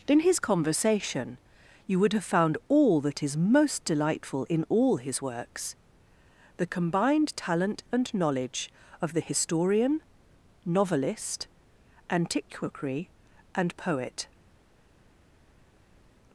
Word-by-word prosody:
In 290 +3 +7
his 365 +1 +5
conversation 200 +3 0 0.5
you 190 -5 +1
would 210 +2 +4
have 220 -3 0
found 165 -4 +3
all 275 - +6
that 145 0 -3
is 145 -1 -2
most 260 - +4
delightful 150 -5 -1
in 160 -1 +1
all 240 +3 +4
his 130 0 -4
works 120 -3 -7 0.8
the 180 - 0
combined 195 - +1
talent 185 +4 -2
and 250 +1 0
knowledge 145 - -1 0.3
of 170 -3 -3
the 160 - +1
historian, 195 - +1 0.6
novelist, 180 - 0 0.6
antiquary, 170 - -3 0.4
and 180 -2 -1
poet. 140 -9 -4
175 Hz, 105 wpm, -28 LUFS, 150-220 Hz, 0.8 s, In